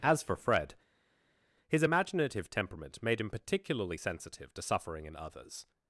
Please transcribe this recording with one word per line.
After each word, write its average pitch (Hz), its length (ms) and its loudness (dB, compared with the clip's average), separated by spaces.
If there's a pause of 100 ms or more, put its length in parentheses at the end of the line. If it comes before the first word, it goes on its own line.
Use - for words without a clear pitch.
As 135 200 4
for 92 120 0
Fred, 87 380 2 (960)
his 156 160 6
imaginative 160 680 2
temperament 82 540 -4
made 113 180 2
him 107 80 -2
particularly 113 720 -2
sensitive - 560 -8
to - 100 -10
suffering 82 420 -2
in 76 120 -12
others. 76 500 -12 (220)